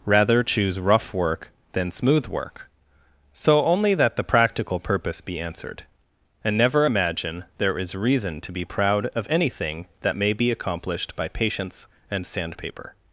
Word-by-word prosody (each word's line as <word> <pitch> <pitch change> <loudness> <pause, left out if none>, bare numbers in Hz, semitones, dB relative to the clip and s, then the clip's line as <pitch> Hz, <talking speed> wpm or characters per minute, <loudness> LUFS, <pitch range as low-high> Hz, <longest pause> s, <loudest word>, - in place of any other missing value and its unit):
Rather 105 +4 +5
choose 100 -5 +1
rough 105 +5 +3
work 85 -4 -2 0.2
than 90 -1 -1
smooth 130 - +2
work, - - -8 0.6
so 150 - +4
only 200 +5 +4
that 120 -11 +3
the - - -1
practical 115 -2 +2
purpose - - -2
be 90 -2 -7
answered, 85 0 -8 0.6
and 105 -1 +1
never 125 +6 +5
imagine 90 - 0
there 95 -2 +1
is 95 -1 -4
reason 100 - 0
to 90 - -9
be 90 -1 -4
proud 100 +3 +1
of 115 - -3
anything 120 - -1
that - - 0
may 100 +1 +2
be 120 +3 +1
accomplished 115 - -4
by - - -3
patience 105 -4 -3 0.2
and 95 -3 -3
sandpaper. 85 -4 -6
100 Hz, 155 wpm, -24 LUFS, 90-120 Hz, 0.6 s, Rather